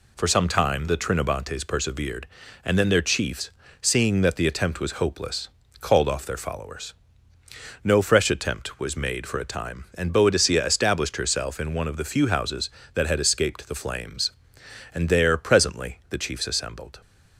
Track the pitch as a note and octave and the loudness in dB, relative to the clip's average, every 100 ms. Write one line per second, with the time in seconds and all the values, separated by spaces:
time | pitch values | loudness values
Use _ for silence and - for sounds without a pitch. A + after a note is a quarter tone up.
0 | _ - F2 - F2 - D2 C#2 D2+ E2+ | _ -4 2 2 2 2 2 0 -2 -2
1 | - F2 C#2+ C#2 C#2 C#2 - - - C2+ | 0 0 0 -2 -4 -8 -4 -4 -4 -6
2 | C#2+ A#1 - - - - - F#2 G2+ F#2 | -6 -8 -14 -20 -20 -10 0 2 4 4
3 | D#2 - E2 - - _ - - - A#2+ | 2 0 -2 -4 -12 _ -20 -4 0 2
4 | A2+ G2 F#2 D#2 D#2+ - F2+ D2+ D2 - | 4 4 4 4 0 2 -2 -2 -6 -2
5 | E2 - - - - _ _ - - E2+ | -2 -2 -8 -8 -10 _ _ -16 4 4
6 | D2 C#2 - B1+ - - G1+ - - - | 4 -2 -6 -8 -8 -10 -12 -14 -16 -16
7 | _ _ _ _ _ - - - G#2 G#2 | _ _ _ _ _ -18 -18 -6 4 4
8 | G2 G#2+ - C2 - A1 - - C#2 - | 6 4 4 -2 -2 -6 -10 -8 -8 -4
9 | C2+ B1+ - C#2 C#2 - A#1 B1 - - | -4 -6 -6 -8 -6 -8 -10 -12 -16 -6
10 | F2 G2 G#2 G#2+ - E2+ - - G#2+ F#2 | 0 4 4 4 2 2 2 0 2 2
11 | D2 - B1 C2+ C2 - D#2 D#2+ D#2 D2 | -2 -2 -2 -2 -4 -6 -6 -4 -4 -4
12 | - C#3+ C3+ D#2 A#1 B1 - - - - | -4 0 2 0 -2 -6 -8 -10 -8 -4
13 | D#2 D#2+ C#2+ - D2+ - - - C#2 B1 | 0 0 0 0 -2 -4 -12 -10 -8 -8
14 | A#1 - - _ _ - - - - F2 | -10 -6 -6 _ _ -20 -20 -20 -10 -4
15 | E2+ F2 E2 E2 - A#2 - - B1 - | 4 6 6 2 6 6 6 -4 -12 -12
16 | _ - - B1 - - A#1 A1+ - - | _ -8 -6 -8 -6 -6 -6 -14 -18 -20
17 | _ _ _ | _ _ _